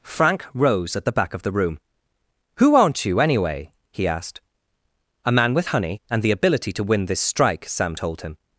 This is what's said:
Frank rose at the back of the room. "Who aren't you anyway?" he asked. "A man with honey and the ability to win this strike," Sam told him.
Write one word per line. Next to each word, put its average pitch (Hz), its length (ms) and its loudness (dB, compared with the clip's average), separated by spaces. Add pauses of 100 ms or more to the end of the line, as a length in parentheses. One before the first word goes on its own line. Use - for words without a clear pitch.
Frank 170 500 0
rose 117 420 0
at 98 120 -2
the 123 60 2
back 98 220 -2
of 92 100 -8
the 101 80 -2
room. 92 280 0 (760)
"Who 294 200 4
aren't 196 300 4
you 98 140 0
anyway?" 90 520 0 (200)
he 95 160 -2
asked. 82 340 -6 (840)
"A 123 60 2
man 123 220 2
with 165 160 0
honey 98 420 -2
and 113 140 0
the 107 80 2
ability 120 420 0
to 107 100 -4
win 101 240 0
this 92 140 -2
strike," - 460 0
Sam 85 280 -4
told 82 280 -6
him. 78 160 -10 (220)